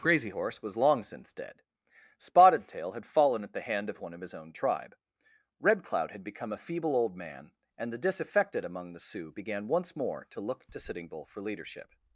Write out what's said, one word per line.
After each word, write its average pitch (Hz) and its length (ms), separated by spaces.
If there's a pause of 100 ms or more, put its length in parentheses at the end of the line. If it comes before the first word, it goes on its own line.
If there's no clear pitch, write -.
Crazy 147 300
Horse 95 320
was 101 120
long 127 280
since - 280
dead; - 300 (560)
Spotted 175 500
Tail 90 260
had 113 120
fallen 135 380
at 101 100
the 98 80
hand 104 260
of 104 140
one 85 140
of 87 60
his 90 120
own 80 180
tribe; 80 440 (640)
Red 196 240
Cloud 80 260
had 101 140
become 107 280
a 101 60
feeble 160 380
old 117 200
man, 78 360 (260)
and 117 160
the 117 60
disaffected 180 680
among 90 280
the 85 60
Sioux 82 320
began 104 360
once 175 280
more 92 360
to 113 100
look 110 300
to - 80
Sitting 87 280
Bull 78 160
for - 160
leadership. 101 520 (240)